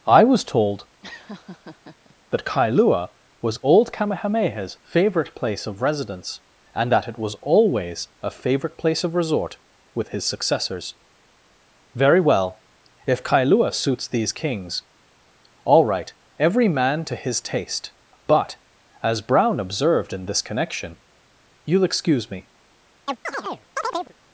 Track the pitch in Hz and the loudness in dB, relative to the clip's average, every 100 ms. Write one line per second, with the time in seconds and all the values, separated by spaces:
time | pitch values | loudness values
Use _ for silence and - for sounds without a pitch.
0 | - 127 233 254 - 127 104 101 - _ | 8 8 8 4 2 0 0 -2 -12 _
1 | - - - 202 - 175 - - - - | -20 -20 -18 -18 -18 -20 -20 -20 -20 -20
2 | _ _ _ - - 147 117 127 233 95 | _ _ _ -6 -2 0 2 4 4 2
3 | 90 _ _ _ 117 110 131 185 240 - | -2 _ _ _ -6 -2 4 4 4 -4
4 | 208 196 202 220 180 107 95 - _ 170 | -4 -2 -2 0 0 -2 -8 -10 _ 0
5 | 202 175 139 - 120 101 - 98 131 151 | 2 0 -4 -4 -4 -4 -8 -4 -2 -2
6 | 113 92 - - _ _ _ - 120 113 | -6 -8 -12 -16 _ _ _ -4 2 0
7 | 113 113 107 104 139 180 220 117 87 85 | 0 -6 -6 -6 2 4 4 0 -4 -10
8 | - _ 104 - 123 135 147 - 160 160 | -14 _ -10 -4 -2 0 -2 -2 -2 0
9 | 175 170 160 139 87 - _ _ _ - | -2 -2 0 -2 -2 -10 _ _ _ -8
10 | 107 104 - 104 - 139 - 92 - - | -6 -6 -6 -6 -4 -2 -4 -8 -10 -16
11 | _ _ _ _ _ _ _ _ _ 117 | _ _ _ _ _ _ _ _ _ 2
12 | 139 180 151 107 92 - _ _ _ _ | 4 6 4 2 0 -6 _ _ _ _
13 | - 123 - 139 131 220 135 - 143 127 | -4 -4 2 2 4 4 2 -2 -2 -2
14 | - 120 104 - 156 110 90 - _ _ | -2 -2 -2 -4 -6 -6 -8 -10 _ _
15 | _ _ _ _ _ _ - 151 123 92 | _ _ _ _ _ _ 4 4 4 0
16 | 82 - _ - 156 226 226 143 131 151 | -4 -16 _ 0 0 4 2 2 0 -2
17 | 160 120 - 117 - 123 - - - _ | -6 -6 -4 -6 -4 -6 -4 -10 -10 _
18 | _ _ - 151 - - _ _ _ _ | _ _ 0 2 0 -12 _ _ _ _
19 | 117 113 - 135 233 151 95 98 147 143 | -4 -4 2 2 4 0 -4 -2 2 2
20 | 95 95 92 101 - 110 170 - 90 82 | -2 -8 -6 -6 -4 -6 -4 -6 -12 -16
21 | _ _ _ _ _ _ - 185 185 - | _ _ _ _ _ _ -2 0 0 0
22 | - 139 107 92 - _ _ _ _ _ | 0 0 -2 -12 -14 _ _ _ _ _
23 | - 262 - - 392 - _ - 508 349 | -10 -8 -8 -10 -10 -12 _ -8 -6 -6
24 | 339 - _ | -10 -18 _